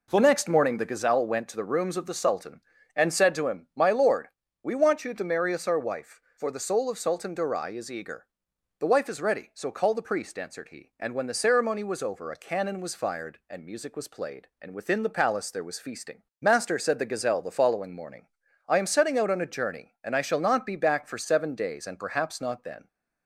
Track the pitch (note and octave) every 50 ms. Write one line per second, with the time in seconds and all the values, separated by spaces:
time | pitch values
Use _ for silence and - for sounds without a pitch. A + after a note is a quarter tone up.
0 | _ _ - G3+ A#3+ D4 C#4 - - F3 E3 D#3 C#3+ C3 A#2+ G#2+ A2+ - B2+ G#2
1 | A#2 A#2 A#2+ C3 A#2+ A2 A2+ A#2 A#2 - - A2 G#2 F#2+ C3+ E3 F#3 F#3+ D#3+ F3+
2 | E3+ F3+ D#3+ - - C3 G#2 F2+ - D2+ D2+ - _ _ _ _ _ _ _ -
3 | D#3 E3+ D#3+ - F#3+ F#3 D#3 D#3 D3+ C3 G#2 F2 - _ _ C3+ D#3+ F#3 G#3+ B3
4 | C#4 A#3 B2+ F2 D2+ - _ _ _ _ _ _ _ D#3 A3+ C4+ D4+ D4+ D4+ D4+
5 | - B3 A#3 G#3+ F#3+ F3 E3+ E3 F3 F3+ F3+ E3 - F3+ E3+ D#3 B2+ A#2 G2 D#2+
6 | D2 - - _ _ _ _ _ D3 D3 C3 C3 - - F#3+ A3 C4 B3+ A3+ -
7 | - E3+ F3 E3+ - F#3+ E3+ E3+ E3 C#3+ A2+ E2+ D2+ F2 G#2+ A#2+ A2+ A#2+ B2+ A2
8 | G2+ - D2+ - _ _ _ _ _ _ _ _ _ _ _ _ D3+ E3 A#3 C#4+
9 | - - F#3 - D#3 G#3 G3 B2+ - _ _ - - C3+ A2+ - F#3 G#3+ A3 A3+
10 | A3 - G#3+ E3 A2 - - G2 F#2 - - - E2 - E2+ C#2+ - _ _ _
11 | - A#2 A#2+ C3 C3 B2 A#2 - - A3 B3 A#3+ A#3 A3+ G#3+ G#3 G#3 G3 F#3 D3+
12 | C#3 G#2+ G2 - E2+ D#2+ D#2 - - - E3+ F#3+ G3 G3 G3 F#3+ F3+ G#2 - -
13 | A#2 G2+ F2 E2 D#2+ D#2+ D#2 _ _ _ G2 F2+ D#2+ F2 G#2 A2+ - D3 - D3
14 | - - - - F2+ D2+ C#2 C2 - _ _ _ - F#2 F#2 G2+ - - G3+ A3
15 | A3 G#3+ - F3 D3 A#2+ G#2+ G#2 - - - G2 E2 F2 F2 - - C3+ A#2 -
16 | - - - _ _ _ _ _ C#3+ G3 A#3 A#3 A3+ - E3+ C3+ - D#3+ D3 A#2+
17 | C3 A2+ B2 A2 B2 A#2+ G#2 F#2 E2 F#2 - - C3 B2 A#2 G2+ F#2+ F#2 F2+ F2
18 | E2 D2 C2 A#1 _ _ _ _ _ _ _ _ _ - D3+ F#3 G3 F#3 - D4
19 | D#4 D#4 C#4 A#3+ A3 G3 F#3+ F3+ E3+ C#3+ - C#3 B2+ G#2 E2+ D2 - _ _ _
20 | - A2+ B2 C#3 C#3 - E3+ D3 D#3+ G3+ B3+ B3+ B3+ - G3 D#3 D#3+ D#3 D3 C#3+
21 | - - C3 A2+ - - D#3+ D3+ D#3 D#3 C3 G#2+ G#2+ F2+ D#2 C#2+ - G2 F#2 F#2
22 | G2+ F#2+ - C#3+ D#3+ D#3 - - C3+ B2 B2 A#2+ _ - C2+ - - _ _ _
23 | _ _ _ _ _